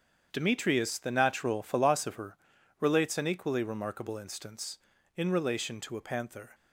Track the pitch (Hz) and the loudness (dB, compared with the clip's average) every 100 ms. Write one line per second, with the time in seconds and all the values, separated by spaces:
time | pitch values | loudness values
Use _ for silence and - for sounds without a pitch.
0 | _ _ _ 131 170 247 - 131 113 - | _ _ _ -2 0 2 4 4 2 -2
1 | 127 123 131 - 127 107 - 123 135 151 | 0 4 4 4 -2 -2 0 4 6 4
2 | - 110 101 - _ _ _ _ 151 156 | -2 -8 -12 -14 _ _ _ _ 2 4
3 | 156 - 151 175 156 127 110 107 104 - | 2 -2 -2 -2 0 0 0 -2 -4 -6
4 | 110 107 98 - 107 110 - - _ _ | -8 -8 -8 -12 -12 -12 -12 -12 _ _
5 | _ - 175 180 139 117 - 113 - 110 | _ -2 0 2 2 0 -2 -8 -8 -10
6 | - 123 120 - 104 - _ | -4 -6 -4 -12 -16 -20 _